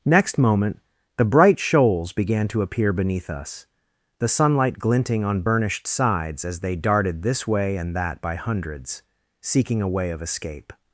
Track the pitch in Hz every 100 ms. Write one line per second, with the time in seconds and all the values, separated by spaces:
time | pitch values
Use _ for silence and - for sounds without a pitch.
0 | 143 175 202 - 120 104 104 - _ _
1 | _ - 110 139 190 180 - 156 120 87
2 | 85 - 98 110 101 110 98 - 104 92
3 | 95 92 - 73 71 - _ _ _ _
4 | _ _ 117 - 151 143 131 87 110 123
5 | 127 110 104 101 92 113 104 - - -
6 | 123 92 80 73 87 87 92 90 104 104
7 | 95 82 101 131 - 104 98 98 87 85
8 | 87 71 85 85 117 107 78 73 64 -
9 | _ _ _ _ - 139 - 113 95 95
10 | 90 80 82 - 82 71 - - _